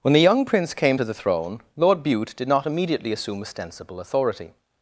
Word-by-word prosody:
When 135 - +4
the 150 - +8
young 205 - +6
Prince 210 -9 0
came 135 -4 +2
to 130 -1 -1
the 110 -1 -6
throne 85 +4 -3 0.2
Lord 175 0 +3
Bute 110 -7 -2
did 125 - -6
not 140 +2 +2
immediately 155 -7 -2
assume 105 -2 -5
ostensible 90 -3 -12
authority. 130 +9 -3
135 Hz, 200 wpm, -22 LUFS, 110-165 Hz, 0.2 s, the